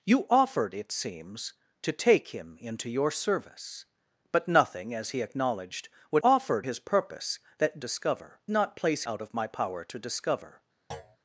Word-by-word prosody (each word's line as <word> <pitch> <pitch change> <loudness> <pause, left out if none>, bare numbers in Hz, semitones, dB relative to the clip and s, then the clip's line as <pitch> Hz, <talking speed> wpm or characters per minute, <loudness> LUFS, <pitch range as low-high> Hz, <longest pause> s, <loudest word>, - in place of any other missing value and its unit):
You 245 +7 +5
offered, 260 - +4
it 105 +2 -8
seems, 95 +8 -5 0.3
to - - 0
take - - +5
him 80 0 -12
into 115 +1 -7
your 140 +5 +1
service; 195 +3 -3 0.5
but - - +2
nothing, 115 +6 +4
as 110 -1 -5
he 130 - -3
acknowledged, 120 -10 -3 0.2
would 155 -1 +4
offered 260 - +4
his 125 -2 -5
purpose, 195 +4 -1 0.2
that - - +1
discover - - -4
not 210 -2 +1
place 160 -4 0
out 110 -2 -5
of 110 0 -11
my 110 - -1
power 90 -5 -5
to - - -11
discover." - - -4
125 Hz, 155 wpm, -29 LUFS, -, 0.5 s, You